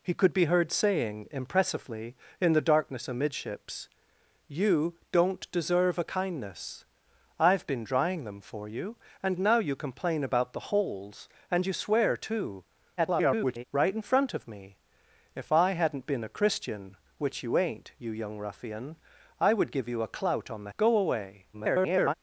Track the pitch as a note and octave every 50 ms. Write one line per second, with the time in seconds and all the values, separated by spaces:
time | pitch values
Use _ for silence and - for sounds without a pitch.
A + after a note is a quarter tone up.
0 | _ F3+ E3+ - G3+ F3 C#3 F#3+ F3 C#3+ F3 F3 E3 D3+ - - - G#3 G3 D#3+
1 | A#2+ G#2+ G#2 G#2+ G#2+ - - C3+ B2+ - - F#3 F#3 - - C3 - - A2+ A2
2 | A2 A#2 B2+ _ - - - _ F3+ E3+ D#3+ D#3 C3+ E3 D3+ D#3 D3 _ C#3 A#2
3 | - - B2 A#2+ C#3+ D3+ C3+ - - A#2 G#2 - _ - - - - _ _ _
4 | _ _ _ _ _ _ _ _ _ _ C#3 D3+ G3 G#3+ F3+ D3 D#3 E3+ E3+ _
5 | _ _ - F3 F3 F#3+ F#3+ - - _ - F3 D#3 - F3+ F3 F3+ F3+ E3 -
6 | E3 - - F#3 F#3+ F#3+ F3+ C#3+ A2 G2 F#2 - - - - - - _ _ _
7 | _ _ _ _ _ _ _ - D#3 F3 G3 F#3 - - C#3 A#2+ A2+ - C3 B2+
8 | D3 F3+ F#3+ E3+ B2 G#2+ G2+ G2+ - - - G#2 G#2 G#2+ G#2+ A#2+ D#3+ G#3 A#3 _
9 | - - - - - F#3+ F#3 E3+ F#3+ G#3 A3+ A#3 G3+ D3 C#3 - - C3+ - -
10 | - F3 E3 D3+ C#3+ B2 C3 A#2+ B2 - - A#2+ - - G#3 G3+ G3 D3 G#2 F#2+
11 | G2 G#2 G#2+ - - _ _ - - _ F3+ F3 F3+ F#3+ F#3 - - - G#3 A#3
12 | A3+ D#3+ B2 - - - A3 A3+ F3 A2+ G2 F#2+ - _ _ _ _ _ _ -
13 | E3 D#3+ F3+ D#3 - E3 F#3+ A3+ G3 C3 A#2+ A#2+ B2 _ - C#3 D3+ F#3+ G3 A3+
14 | - - B3+ C4+ C#4 - - D3 - - G#2+ G2+ G2 G2 G2 _ _ _ _ _
15 | _ _ _ _ _ _ _ C#3 B2 - D#3+ D#3+ F3+ F#3+ F#3 E3 F3 D3+ - C#3
16 | - - C#3 B2 A2+ G#2+ - - G#3 G#3 - - - C3 G#2+ G2+ G2 F#2+ - _
17 | _ _ _ _ D3+ C3+ - - - A#2 B2 E3 F#3 D#3+ A2+ G2 F#2+ - _ _
18 | B2 A2+ A2 A2 A2 G#2 G#2+ G#2 G#2 G#2 - - - A2+ G#2+ A2 B2 D3 D#3+ _
19 | _ - - - - - _ _ E3 G3 A3+ G#3 E3+ A#2+ - C#3 A#2 B2 A#2+ A2+
20 | A2+ - - - G3 F#3 D#3 A#2 - - A#2+ G#2 G#2 G2+ - - G#3+ A#3 A#3 G#3+
21 | G3 E3+ C3 A2 G2 F#2+ G2+ G2+ _ _ - G#2+ G#2+ G3+ C#3+ F3+ F#3 - C#4 B3
22 | E3 C#3 D#3+ _